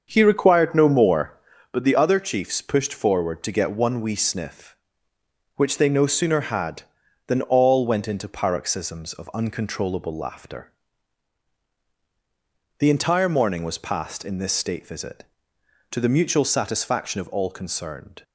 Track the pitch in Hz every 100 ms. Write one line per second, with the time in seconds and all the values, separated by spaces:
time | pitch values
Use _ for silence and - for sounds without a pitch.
0 | _ 220 214 208 190 170 160 160 151 139
1 | 101 80 76 _ _ _ _ 123 127 135
2 | 160 190 190 104 90 - - 139 135 -
3 | 107 95 82 82 - 104 95 104 120 123
4 | 110 104 - 95 71 - - _ _ _
5 | _ _ _ _ _ - 139 - 143 139
6 | 143 - 165 156 127 104 82 76 - _
7 | _ _ - 127 - 127 127 131 117 110
8 | 104 101 104 - 98 85 - 95 85 82
9 | 80 - 80 110 113 110 107 - 95 92
10 | 80 78 69 - - 62 - _ _ _
11 | _ _ _ _ _ _ _ _ _ _
12 | _ _ _ _ _ _ _ _ 147 143
13 | - 180 185 151 110 85 82 - - 90
14 | 78 - - 92 95 - - 85 - 82
15 | - - - _ _ _ _ _ _ -
16 | 120 139 165 156 135 131 104 107 - 123
17 | - 104 87 101 92 - 92 - 82 71
18 | - - _